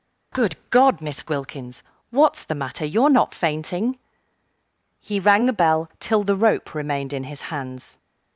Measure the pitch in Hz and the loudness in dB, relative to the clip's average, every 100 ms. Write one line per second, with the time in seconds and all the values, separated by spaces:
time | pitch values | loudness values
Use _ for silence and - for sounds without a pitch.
0 | _ _ _ - 208 - _ 247 269 190 | _ _ _ -2 -2 -2 _ 4 4 2
1 | 151 139 - 147 135 147 123 127 _ _ | -6 -8 -4 -4 -4 -10 -10 -12 _ _
2 | _ 240 302 - - 147 135 - 151 180 | _ 2 2 2 -6 -4 -4 -4 -2 2
3 | 285 254 - - 165 156 156 180 233 262 | 4 4 2 -2 -2 -2 -6 -4 -4 -4
4 | _ _ _ _ _ _ _ _ _ _ | _ _ _ _ _ _ _ _ _ _
5 | - 202 185 202 247 208 165 160 165 _ | -6 0 4 4 2 2 2 2 -2 _
6 | - 214 196 196 220 151 - 156 147 143 | -2 0 2 2 2 0 -4 -6 -4 -4
7 | 139 139 135 147 - 151 131 127 - - | -4 -6 -6 -10 -8 -8 -8 -10 -14 -18
8 | _ _ _ | _ _ _